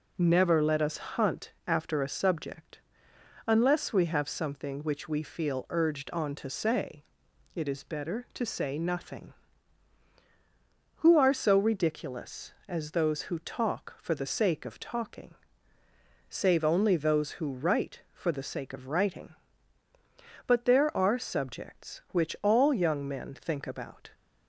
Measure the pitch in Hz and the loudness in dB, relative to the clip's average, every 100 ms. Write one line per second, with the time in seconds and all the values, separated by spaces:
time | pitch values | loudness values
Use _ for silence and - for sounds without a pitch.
0 | _ - 175 170 175 160 151 156 151 - | _ 0 4 4 4 4 4 2 0 -4
1 | - - 202 - - _ - 165 - 151 | -8 0 0 0 -12 _ -2 -2 0 -2
2 | 139 - 190 165 - - _ - _ _ | -2 0 0 0 -6 -12 _ -20 _ _
3 | _ - - - - 220 247 294 - 208 | _ -20 -20 -10 0 4 4 2 2 0
4 | 170 160 147 - 151 143 143 139 151 147 | 2 0 -2 -4 -6 -4 -8 -4 -4 -4
5 | - 151 151 - 151 131 - 170 160 143 | -2 -4 -4 -4 -2 -2 -2 0 0 -2
6 | - 170 151 143 139 - 214 233 - 147 | -6 -4 -4 -4 -8 -4 0 0 -2 -10
7 | _ _ _ _ _ - 139 139 - 151 | _ _ _ _ _ -6 -4 -4 -6 -6
8 | 147 220 - - 247 - 139 147 170 180 | -4 -6 -8 -8 -6 -4 -4 -2 -2 -4
9 | - 127 131 - _ _ _ _ _ _ | -6 -14 -14 -20 _ _ _ _ _ _
10 | _ _ _ _ _ _ _ _ _ _ | _ _ _ _ _ _ _ _ _ _
11 | 330 339 269 277 - 196 214 220 165 - | 6 8 6 4 4 4 4 2 0 -2
12 | 147 123 - - - - - 175 151 170 | -8 -8 -10 -16 -18 -20 -6 -6 -2 0
13 | 156 151 - 165 - - 220 123 - - | 0 0 -4 -6 -6 -2 -2 -2 -8 -14
14 | - 151 - - 208 160 117 - - 240 | -4 -4 -2 0 0 0 -6 -12 -8 -6
15 | 220 - - - _ _ _ _ _ _ | -6 -12 -18 -20 _ _ _ _ _ _
16 | _ _ _ - 190 170 156 175 208 170 | _ _ _ 0 4 4 4 4 4 4
17 | 151 151 151 - 151 127 156 254 - - | 4 2 0 -4 -4 -2 0 0 -2 -10
18 | _ _ 180 135 - 147 135 127 131 160 | _ _ -2 -2 -6 -8 -8 -10 -4 0
19 | 202 - - 160 _ _ _ _ _ _ | 0 -2 -16 -20 _ _ _ _ _ _
20 | _ - - - - 240 247 254 302 190 | _ -20 -20 -18 0 2 6 4 4 2
21 | 190 240 - 160 135 - - - - - | 2 0 -2 -4 -4 -8 -12 -14 -18 -18
22 | _ 175 160 - 202 226 285 240 165 147 | _ -2 -2 0 2 4 4 2 0 0
23 | 139 139 127 135 - 143 135 127 - - | -4 -6 -8 -8 -4 -4 -6 -8 -12 -14
24 | - _ _ _ | -20 _ _ _